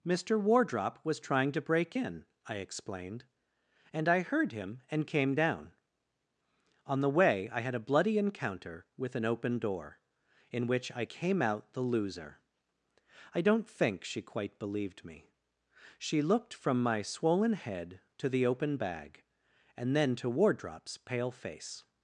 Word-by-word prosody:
"Mister 180 +5 +1
Wardrop 225 +4 +3
was 155 -1 -1
trying 140 -2 +2
to 160 - -1
break 165 - +1
in," 85 - -4 0.2
I - - -5
explained, 95 +7 -9 0.7
"and 155 +1 -2
I 175 +2 +7
heard 295 - +1
him 105 +5 -8
and 155 -1 -1
came 135 -4 +2
down. 160 +3 +1 1.1
On 135 -1 0
the 140 - +4
way 140 - +5
I 120 0 -2
had 130 +2 -3
a - - -1
bloody 150 - +3
encounter 95 - -3
with 130 0 -6
an 115 -3 -1
open 120 +1 0
door, 95 -9 -5 0.5
in 120 0 -1
which 125 +1 0
I 120 -2 -3
came 175 - -1
out 105 -1 -1
the 130 - -4
loser." 100 - -2 0.9
I 170 - +1
don't 215 +2 +4
think 120 - 0
she - - -5
quite 100 - -7
believed 100 -4 -5
me. 80 -3 -17 0.7
She 155 - 0
looked 230 +10 +2
from 130 -6 +1
my 115 -3 +2
swollen 170 - +2
head 95 - -8 0.2
to 140 - -2
the 130 -1 +2
open 135 +4 +1
bag, 80 - -7 0.5
and 125 +3 0
then 145 -5 +4
to 125 - -3
Wardrop's 130 - +1
pale 125 0 -3
face. 125 - -11
130 Hz, 160 wpm, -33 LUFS, 105-165 Hz, 1.1 s, I